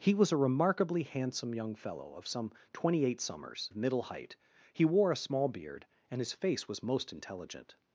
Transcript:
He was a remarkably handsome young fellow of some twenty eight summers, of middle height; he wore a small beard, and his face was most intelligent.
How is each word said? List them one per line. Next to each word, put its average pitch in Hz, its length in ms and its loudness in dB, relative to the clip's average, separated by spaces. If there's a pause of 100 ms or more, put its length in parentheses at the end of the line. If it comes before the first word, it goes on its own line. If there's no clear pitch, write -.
He 202 140 6
was 196 160 6
a 170 40 4
remarkably 160 680 4
handsome 127 500 -4
young 110 220 -4
fellow 73 400 -10
of 90 100 -14
some 113 260 -6 (220)
twenty 170 320 2
eight 123 160 0
summers, 71 480 -10
of 95 80 -14
middle 123 260 0
height; 71 340 -10 (380)
he 165 100 4
wore 180 280 6
a 139 40 2
small 139 320 0
beard, 76 380 -8 (240)
and 123 100 -4
his 117 120 -2
face - 360 -2
was 104 140 -6
most 123 300 -2
intelligent. 80 640 -12 (180)